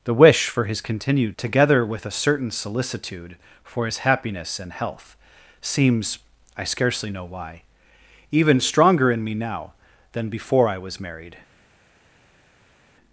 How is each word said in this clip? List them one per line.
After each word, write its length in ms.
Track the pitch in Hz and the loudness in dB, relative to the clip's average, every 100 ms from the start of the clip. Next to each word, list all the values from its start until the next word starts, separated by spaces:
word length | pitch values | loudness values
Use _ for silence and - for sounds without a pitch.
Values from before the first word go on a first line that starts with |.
The 80 | - | -2
wish 320 | 117 156 - - | 8 8 8 0
for 160 | - | -2
his 180 | 107 107 | -4 -4
continued 560 | - 107 - 139 113 101 | -4 -4 0 0 0 -4
together 480 | 117 127 143 135 | -2 2 4 4
with 200 | 113 110 | 2 -6
a 60 | 107 | -8
certain 400 | - 143 143 123 | -2 0 0 -2
solicitude 840 | - 104 113 123 104 - 90 87 87 _ _ | -6 -6 -4 -4 -6 -10 -12 -14 -18 _ _
for 240 | - 127 | -10 -6
his 140 | 113 - | -4 -2
happiness 600 | 135 127 117 95 80 - | 0 0 -2 -10 -10 -10
and 140 | 90 | -12
health, 420 | - 113 - - _ _ - - _ | -8 -8 -8 -20 _ _ -20 -20 _
seems, 560 | - - 135 117 101 - _ _ _ - | -6 2 2 2 -2 -8 _ _ _ -12
I 60 | |
scarcely 480 | 98 - 123 - 107 | -8 -2 -2 -2 -8
know 160 | 98 90 | -10 -12
why, 320 | 92 82 85 _ _ _ _ _ _ _ | -12 -14 -16 _ _ _ _ _ _ _
even 280 | 151 156 131 | 0 4 2
stronger 520 | - - 170 175 127 | 2 4 4 4 2
in 120 | 113 | 0
me 120 | 110 | -4
now 380 | 107 113 92 82 _ _ _ _ | -6 -6 -8 -10 _ _ _ _
than 160 | 117 113 | -8 -6
before 380 | 110 - 131 113 | -8 0 2 2
I 120 | 95 | 0
was 200 | 95 - | -10 -10
married. 380 | 92 80 85 - _ _ _ _ _ _ _ _ _ _ _ _ _ _ _ _ _ | -12 -12 -16 -20 _ _ _ _ _ _ _ _ _ _ _ _ _ _ _ _ _